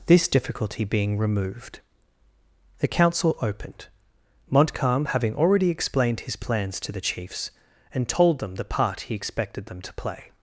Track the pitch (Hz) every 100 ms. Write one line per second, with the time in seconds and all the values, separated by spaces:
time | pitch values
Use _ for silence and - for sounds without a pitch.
0 | - 175 - 131 - - 107 - 104 107
1 | 101 104 107 104 95 113 - - _ _
2 | _ _ _ _ _ _ _ _ 135 -
3 | 170 165 165 - 110 101 - - - _
4 | _ _ _ _ _ 135 151 - 127 127
5 | 147 123 117 - 170 196 180 165 - 139
6 | 120 113 - - - 113 98 95 - 101
7 | - - 90 - - _ _ _ _ 135
8 | 120 - 175 147 98 92 - - 110 95
9 | - 107 - - 107 - 107 92 - -
10 | 110 90 - _